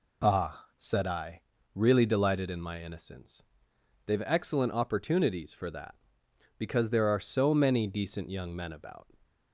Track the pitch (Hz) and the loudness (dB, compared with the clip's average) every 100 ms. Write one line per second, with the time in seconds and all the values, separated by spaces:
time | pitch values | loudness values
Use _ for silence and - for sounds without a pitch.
0 | _ _ 110 98 80 - - _ - 104 | _ _ 4 4 0 -6 -20 _ -4 -2
1 | 92 85 80 82 _ _ _ 98 113 127 | -2 -4 -8 -14 _ _ _ 2 6 6
2 | 113 104 98 95 90 87 85 85 85 82 | 6 4 2 0 -4 -6 -8 -8 -10 -12
3 | - 65 - - _ _ _ _ _ _ | -14 -18 -18 -20 _ _ _ _ _ _
4 | - 104 101 170 - 143 123 117 117 104 | -2 -2 0 -2 0 0 0 0 -2 -2
5 | - 175 147 90 76 - 90 78 - - | 0 2 2 0 -8 -10 -8 -8 -14 -18
6 | _ _ _ _ _ _ 107 123 113 113 | _ _ _ _ _ _ -2 0 2 2
7 | 107 101 - - 143 151 139 127 107 104 | 2 0 0 2 4 4 4 4 0 -2
8 | 98 - 90 95 90 87 85 76 - - | -4 -4 -6 -6 -6 -6 -8 -10 -14 -18
9 | - _ _ _ _ | -20 _ _ _ _